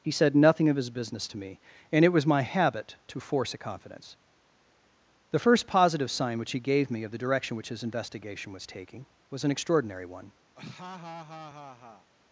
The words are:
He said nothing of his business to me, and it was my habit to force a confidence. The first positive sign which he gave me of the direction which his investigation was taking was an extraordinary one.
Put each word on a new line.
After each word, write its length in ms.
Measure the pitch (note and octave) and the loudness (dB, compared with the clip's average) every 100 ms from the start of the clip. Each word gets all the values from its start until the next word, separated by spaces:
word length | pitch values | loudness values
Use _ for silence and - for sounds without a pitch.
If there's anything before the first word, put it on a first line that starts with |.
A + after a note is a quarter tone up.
He 100 | D#3+ | -4
said 240 | - D3 | 2 4
nothing 320 | C#3+ D#3 D#3+ D#3 | 8 8 8 2
of 80 | |
his 140 | C#3+ B2 | 2 -2
business 380 | A#2+ A2+ A2+ - | -6 -8 -8 -10
to 80 | G#2+ | -10
me, 220 | F#2+ F#2 - - _ | -12 -16 -20 -20 _
and 120 | D3+ | 6
it 60 | E3+ | 6
was 160 | F3 | 6
my 160 | C#3+ C#3+ | 4 2
habit 540 | A#2+ F#3+ D#3+ A2 - - - | 2 2 2 0 -12 -20 -14
to 120 | C3+ | -14
force 340 | - C#3+ A#2 | -4 -2 -2
a 40 | - | -6
confidence. 600 | A#2 F#2 - - - - _ _ _ _ _ _ _ _ _ _ _ | -10 -12 -14 -18 -20 -20 _ _ _ _ _ _ _ _ _ _ _
The 80 | - | 0
first 280 | A#3+ A#3+ - | 4 4 4
positive 440 | F#3+ F3+ D#3 B2+ | 4 4 4 -4
sign 280 | - B2+ A#2 | -2 -2 -2
which 120 | A2+ | -4
he 80 | C3+ | -6
gave 320 | A#2+ C#3+ C3+ | 0 0 0
me 120 | A2+ | -4
of 100 | A2 | -6
the 60 | A2 | -6
direction 380 | B2 C3+ - A2+ | -2 -2 -2 -8
which 120 | - | -8
his 160 | A2+ | -8
investigation 680 | A#2 A#2 G#2+ A2 G#2 G2 G#2 | -6 -6 -8 -12 -12 -12 -14
was 140 | F#2+ - | -14 -14
taking 400 | G2+ F2+ A2 C3+ _ _ | -14 -16 -18 -20 _ _
was 140 | C3+ | -2
an 80 | C#3+ | -2
extraordinary 540 | C#3 - E3 A2+ F#2 F2+ | -2 2 2 2 -10 -12
one. 260 | F2+ G#2 _ _ - B2+ - F3+ F#3 E3+ E3 D#3 D#3+ D#3 D3 C#3+ A#2+ B2 G2+ _ _ _ | -14 -18 _ _ -20 -18 -16 -14 -14 -14 -14 -16 -16 -18 -18 -20 -20 -20 -20 _ _ _